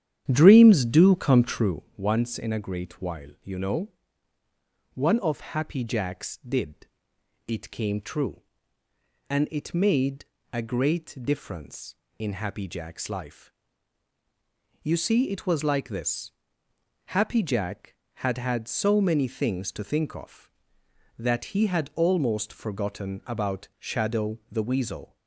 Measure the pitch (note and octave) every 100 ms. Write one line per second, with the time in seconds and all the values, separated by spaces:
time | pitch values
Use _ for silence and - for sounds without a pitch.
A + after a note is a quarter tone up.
0 | _ _ - B2+ F3 A3 A3+ E3+ A#2 C#3
1 | F#3+ F#3 - B2+ A#2+ - G#2+ D#2 _ -
2 | G2 A2+ A#2+ - A#2 A2 G#2 F2+ F2+ -
3 | F2+ E2 C#2+ - - F#2 F#2+ B2+ G#3 _
4 | _ _ _ _ _ _ _ _ _ -
5 | C#3+ A3+ F3+ C#3+ - D#3 D#3 C3+ A#2 A2+
6 | F#2 F2+ - - B2 B2+ D#2 - - _
7 | _ _ _ _ - A2+ - - G#2+ G#2
8 | - D3+ A#2+ D2+ _ _ _ _ _ _
9 | _ _ _ C#3+ D3+ D3+ - E3+ G3+ D3
10 | C3+ C#3 - _ _ A#2+ A#2 B2 C#3 E3+
11 | - C3+ B2 C#3+ - E2+ C#2+ - - -
12 | _ _ G#2+ G2 G#2 G#2+ F#2+ F2+ D#2+ -
13 | - G2 D2+ - - _ _ _ _ _
14 | _ _ _ _ _ _ _ _ D3+ E3
15 | - A3+ C4 G3 - D3 D3 C#3+ - G2
16 | - - - _ _ _ _ _ _ _
17 | - F3+ A3 A#3+ E3+ A#2 F#2 G2+ - _
18 | _ - B2+ A#2+ B2+ A#2+ A2+ - G3+ G#3
19 | F#3+ D3+ C3 - C3 F2+ F#2+ - G2+ D3+
20 | D#3 E2 - - - _ _ _ _ _
21 | _ - A#2 A#2+ - G3 G#3+ F3+ C3+ -
22 | E3+ F#3 C3 G#2+ - - A2 G2+ G#2 -
23 | G2 G2 - A2+ G#2 G2 - _ - B2
24 | A2 A2 G#2+ A2 _ A2+ G#2+ C3 A2 D#2+
25 | C#2+ _